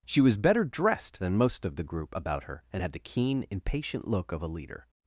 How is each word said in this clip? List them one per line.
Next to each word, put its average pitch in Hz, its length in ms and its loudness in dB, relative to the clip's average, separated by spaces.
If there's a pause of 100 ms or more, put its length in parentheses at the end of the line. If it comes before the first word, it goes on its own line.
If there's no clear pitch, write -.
She - 160 4
was 131 140 8
better 180 300 4
dressed - 540 -2
than 92 180 2
most 120 280 2
of 76 100 -2
the 85 80 -4
group 78 320 -6
about 76 280 -4
her 69 280 -12
and 95 100 -4
had 87 120 -4
the - 80 -12
keen, 131 500 -2
impatient - 560 -4
look 98 260 -2
of 80 100 -6
a 82 60 -6
leader. 80 400 -10 (180)